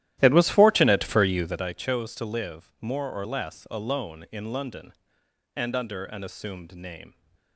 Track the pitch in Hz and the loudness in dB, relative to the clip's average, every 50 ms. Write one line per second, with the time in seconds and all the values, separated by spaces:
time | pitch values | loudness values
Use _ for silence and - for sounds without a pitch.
0 | _ _ _ _ - 127 135 170 170 - - - 208 220 - - 156 120 101 95 | _ _ _ _ 6 8 8 8 4 6 8 8 8 8 8 6 6 6 6 4
1 | - - - 110 101 95 92 90 85 82 90 80 90 90 90 - - - 127 120 | 2 0 2 4 4 4 2 0 -2 -2 -4 -4 -4 -6 -6 -8 -4 -4 -4 -4
2 | 113 107 - - 117 107 110 117 107 87 78 80 _ _ _ _ - 110 131 143 | -4 -8 -8 -8 -8 -6 -4 -6 -6 -6 -10 -12 _ _ _ _ -8 -6 -6 -6
3 | 143 131 - 101 98 107 135 131 95 80 - - - - - 107 107 117 139 143 | -6 -6 -6 -6 -6 -6 -6 -6 -6 -8 -10 -16 -14 -10 -8 -6 -4 -2 -4 -4
4 | 110 85 80 80 85 _ - 104 107 110 117 135 143 127 - 80 78 - _ _ | -4 -8 -10 -14 -16 _ -10 -10 -8 -6 -6 -6 -8 -8 -10 -12 -16 -18 _ _
5 | _ _ _ _ _ _ _ _ _ _ _ 143 123 120 120 127 120 107 104 92 | _ _ _ _ _ _ _ _ _ _ _ -6 -4 -2 -2 -4 -4 -6 -8 -8
6 | 95 - 104 98 98 92 - - - 104 95 90 85 82 92 87 90 90 85 80 | -8 -8 -10 -10 -10 -10 -10 -10 -10 -10 -10 -10 -12 -14 -14 -14 -12 -12 -12 -14
7 | 80 80 _ _ _ _ _ _ _ _ _ | -16 -20 _ _ _ _ _ _ _ _ _